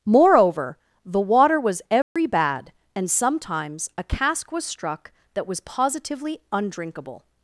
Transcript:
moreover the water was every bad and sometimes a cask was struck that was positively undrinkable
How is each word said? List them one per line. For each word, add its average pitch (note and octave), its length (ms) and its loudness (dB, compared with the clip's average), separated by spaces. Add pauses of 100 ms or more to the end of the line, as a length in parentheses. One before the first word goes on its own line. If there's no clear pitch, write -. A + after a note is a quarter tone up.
moreover G#3 720 6 (280)
the F#3+ 140 -2
water C4 400 4
was G#3 220 -2 (100)
every C#4 340 0
bad D#3 460 -2 (240)
and F#3 160 -4
sometimes E3 840 -4
a F3+ 60 -8
cask - 480 -4
was E4 140 -6
struck - 460 -8 (220)
that - 140 -6
was F3+ 120 -6
positively C#4 800 -6 (120)
undrinkable E3 760 -8 (180)